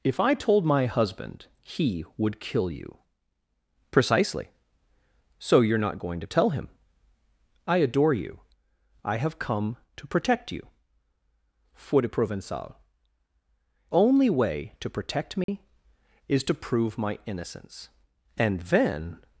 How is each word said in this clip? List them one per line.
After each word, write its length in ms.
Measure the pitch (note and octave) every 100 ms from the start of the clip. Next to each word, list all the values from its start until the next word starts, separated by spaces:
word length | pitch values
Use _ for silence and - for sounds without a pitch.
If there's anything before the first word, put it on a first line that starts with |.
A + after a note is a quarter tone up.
"If 160 | - -
I 140 | A3+
told 320 | D4 - G#3
my 220 | D#3+ C#3 B2
husband 580 | B2 G#2+ - A1+ - - _
he 420 | - - D3 E2+ E2 -
would 220 | G#2+ G#2
kill 320 | - A#2+ F#2
you." 280 | D#2 G1+ - _ _ _ _ _ _ _ _ _
"Precisely. 580 | - A#2+ A#2+ G#3 C2+ - _ _ _ _ _ _ _ _ _
So 240 | - D3
you're 160 | A2+ A2
not 220 | G#2 -
going 200 | F2 E2+
to 60 | -
tell 220 | E3 G#3+
him. 180 | C3 B1+ _ _ _ _ _ _ _ _ _ -
I 100 | F3+
adore 360 | C3+ C3+ D#3
you. 260 | A#2 C#2 - - _ _ _ _ _
I 140 | - A2
have 200 | D#3 -
come 400 | - G#2+ G#2+ A#2+ _ -
to 100 | -
protect 440 | F3 - D3 -
you. 160 | - - _ _ _ _ _ _ _ _ _ _
Foi 280 | _ - C#3+
de 60 | A#2+
Provençal." 680 | - G#2 G2+ - C2+ G1+ - _ _ _ _ _ _ _ _ _ _ _
"Only 380 | E3 A3 C4+ C4
way 420 | C#3 G#2 D2+ - -
to 80 | -
protect 480 | - - C#3+ - -
me 300 | F3+ G3+ _ _ _ _ _ _ -
is 140 | C#3
to 100 | -
prove 420 | D3 - A#2+ A2+ G#2
my 220 | G#2 G#2 -
innocence." 640 | F#2 E2+ - - - - _ _ _ _ -
"And 220 | A2+ F#2
then?" 640 | F2 F#3+ C4+ D#2 E2+ - _ _